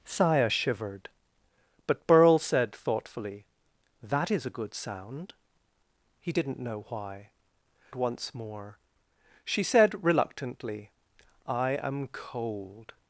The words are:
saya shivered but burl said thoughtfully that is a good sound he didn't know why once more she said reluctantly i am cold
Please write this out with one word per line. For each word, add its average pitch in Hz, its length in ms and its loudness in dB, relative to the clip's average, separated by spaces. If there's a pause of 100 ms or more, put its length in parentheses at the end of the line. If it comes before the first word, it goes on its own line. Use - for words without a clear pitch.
saya 156 460 4
shivered 101 600 -4 (760)
but - 220 -2
burl 165 320 10
said 123 340 0
thoughtfully 104 720 -6 (580)
that 143 280 -2
is 175 140 -2
a 127 60 -4
good 110 220 -8
sound 117 600 -12 (880)
he 170 120 -6
didn't 135 260 -2
know 110 300 -8
why 101 420 -10 (640)
once 123 400 -4
more 107 460 -12 (640)
she - 180 -2
said 214 420 4
reluctantly 120 840 -2 (560)
i 131 360 -2
am 139 260 -6
cold 110 840 -10 (160)